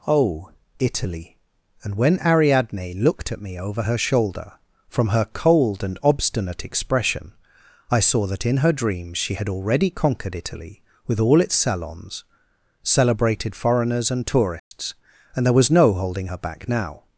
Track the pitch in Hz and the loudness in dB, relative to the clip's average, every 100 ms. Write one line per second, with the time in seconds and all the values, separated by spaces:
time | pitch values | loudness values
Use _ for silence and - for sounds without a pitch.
0 | - 151 117 80 92 _ _ - - - | 2 2 2 -2 -12 _ _ -4 -4 -2
1 | 98 85 85 _ _ _ _ _ 107 101 | -6 -6 -12 _ _ _ _ _ -8 0
2 | 127 180 170 165 147 131 120 98 90 90 | 2 2 2 4 4 2 0 -6 -8 0
3 | 131 - - 95 101 90 98 101 92 117 | 0 0 -8 -8 -8 -8 -6 -4 -2 -2
4 | - 131 107 87 - - _ _ _ - | 0 0 0 -4 -12 -18 _ _ _ -2
5 | 110 110 107 - 160 165 120 98 95 95 | 2 0 -2 0 4 4 2 -2 -6 0
6 | 143 143 - 120 92 87 - - - 131 | 2 2 0 0 -4 -6 -6 -6 -2 -2
7 | - - - _ _ _ _ _ _ 120 | -2 -6 -10 _ _ _ _ _ _ 2
8 | - 117 98 95 120 131 160 151 113 90 | 4 2 -2 -4 -2 0 0 0 -4 -4
9 | 87 87 - 101 101 95 95 139 185 - | -8 -6 -6 -4 -4 -4 -2 0 0 0
10 | 151 127 98 87 - - 82 92 _ _ | -2 -2 -6 -8 -10 -12 -14 -18 _ _
11 | - 110 113 156 180 - 131 92 80 85 | -4 0 4 4 4 2 2 -2 -6 -12
12 | 92 - _ _ _ _ _ _ - - | -12 -14 _ _ _ _ _ _ 2 4
13 | 123 113 113 110 110 - 117 123 117 120 | 4 2 0 0 -6 -4 0 0 0 -2
14 | 113 127 120 135 98 82 _ - - - | -2 -2 0 2 2 -4 _ -12 -12 -12
15 | _ _ _ - 123 123 127 170 135 92 | _ _ _ -2 4 6 6 6 4 4
16 | 92 92 92 90 87 78 - 120 87 - | -4 -6 -6 -8 -8 -8 -4 -4 -4 -10
17 | _ | _